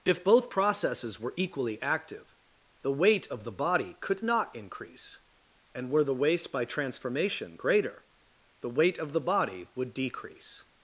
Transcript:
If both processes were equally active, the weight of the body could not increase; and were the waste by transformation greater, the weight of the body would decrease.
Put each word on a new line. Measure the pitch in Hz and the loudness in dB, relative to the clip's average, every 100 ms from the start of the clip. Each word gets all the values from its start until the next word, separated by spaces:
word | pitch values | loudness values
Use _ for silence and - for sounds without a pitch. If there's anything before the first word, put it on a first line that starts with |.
If | - 180 | 2 2
both | 190 233 247 | 6 6 6
processes | 190 202 202 147 120 117 - | 0 2 4 2 0 -4 -4
were | 120 - | -6 -2
equally | 185 139 120 107 | -4 -2 -2 -2
active, | 139 156 - 87 - _ _ _ _ _ | -2 -2 -4 -14 -14 _ _ _ _ _
the | 139 | -2
weight | 139 190 208 - | 4 4 4 0
of | 123 | -8
the | 107 | -8
body | 95 156 180 98 - | -4 0 2 0 -8
could | - 196 | -4 -2
not | 226 233 180 117 | 0 0 -2 -8
increase; | 98 - 107 - - - _ _ _ _ _ 131 | -12 -12 -12 -8 -10 -10 _ _ _ _ _ -10
and | 127 | 0
were | 147 | 2
the | 139 | 2
waste | 127 147 170 - | 2 2 2 0
by | 135 | -4
transformation | 123 - 135 - 123 131 196 - 92 82 | -2 -2 -2 -4 -4 -2 -2 -4 -8 -4
greater, | 135 208 120 - _ _ _ _ _ _ | 2 2 2 -8 _ _ _ _ _ _
the | 123 | -4
weight | 123 175 170 | 2 2 2
of | 156 | -2
the | 151 | -2
body | 147 202 131 92 87 123 | 0 0 0 -4 -10 -6
would | 127 | -4
decrease. | 127 131 - - 80 - - - _ | -2 -4 -4 -12 -12 -12 -12 -14 _